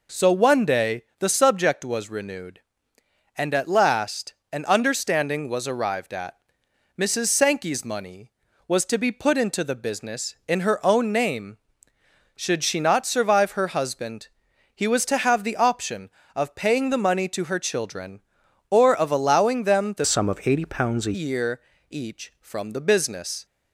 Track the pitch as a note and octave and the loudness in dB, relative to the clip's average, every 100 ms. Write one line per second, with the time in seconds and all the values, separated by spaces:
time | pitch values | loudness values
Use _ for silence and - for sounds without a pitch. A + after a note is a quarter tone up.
0 | _ - F#3 F#3 A#3+ C#4+ F3+ B2 A2 A#2 | _ 2 2 6 6 6 4 2 2 -2
1 | _ _ F#3+ - C4+ G3 E3+ C#3 B2+ A#2 | _ _ -2 4 4 6 0 0 -4 -6
2 | G#2 G#2+ G2+ F#2+ F#2 F2+ _ _ _ _ | -4 -8 -8 -10 -12 -18 _ _ _ _
3 | _ _ _ - D3 C#3 D3 G3+ F#3 A#2 | _ _ _ -6 -2 -2 2 4 4 4
4 | G#2+ - - _ _ D3 - G#3 C4 C#4 | -2 -8 -14 _ _ -8 2 2 2 -2
5 | - D#3+ C#3+ D3 C#3+ B2 B2+ B2 A2 F#2+ | 0 0 0 -2 -2 -4 -4 -2 -2 -2
6 | - F#2+ F2+ _ _ _ _ _ _ - | -6 -10 -10 _ _ _ _ _ _ -6
7 | G3 A#3 A3+ - C#4 D4 E3+ C3 A#2 G#2 | -4 -2 0 2 2 2 -4 -6 -6 -8
8 | F#2 F#2 A#2 _ _ _ - F3+ - A3+ | -8 -18 -20 _ _ _ 0 0 2 0
9 | B3 - C#4+ C#4 A3 - C#3+ B2 A2+ G#2 | -2 0 0 2 0 -2 -4 -4 -6 -8
10 | A2 A2+ - - - F3 F#3+ G#3+ F3+ A3+ | -10 -10 -10 -12 -4 -2 0 0 2 2
11 | A3+ G#3+ A#3 A#2+ G2+ G#2+ _ _ _ _ | 2 -2 -2 -4 -10 -18 _ _ _ _
12 | _ _ _ - - E3+ - E3+ D#3 A3 | _ _ _ -10 -4 -2 0 0 2 2
13 | - B3+ G#3+ G3+ G3+ - F#3 D#3+ C3+ - | 0 -2 2 4 2 -2 -2 -2 -4 -6
14 | A#2 A2+ - _ _ _ _ _ G#3 A#3+ | -10 -12 -18 _ _ _ _ _ 0 0
15 | - C4+ B3+ A#3+ G3+ A3 A#3+ A#3+ - G#2 | 0 0 2 0 -2 2 2 2 -8 -10
16 | F#2+ _ _ C3 C#3+ - G#3 B3 C4+ C4 | -12 _ _ -6 -6 -2 2 2 2 0
17 | F#3+ F#3 F#3 - E3 F3+ - B2+ G#2+ G2 | 0 0 -2 -4 -4 -4 -4 -4 -6 -10
18 | F#2+ G2 _ _ _ _ _ G#3+ B3+ A3+ | -12 -16 _ _ _ _ _ 4 6 4
19 | D#3 C#3+ C#3 D3 A3 B3+ G3+ G3 G3+ G3+ | 0 2 4 4 4 0 2 2 0 -2
20 | C#3+ B2+ G#2 G2 - C#3 D#3+ - A#2+ A#2 | 0 0 0 0 0 0 -2 -4 -2 -2
21 | A2 G2+ D3+ B2+ A#2+ B2+ _ _ _ D3+ | -2 -4 -4 -2 -4 -6 _ _ _ -10
22 | A2+ - - _ - A2 G#2 B2 D#3 G#3 | -10 -12 -20 _ -10 -8 -6 -4 2 2
23 | C3+ F#2+ E2+ - - _ _ | 2 -8 -10 -12 -14 _ _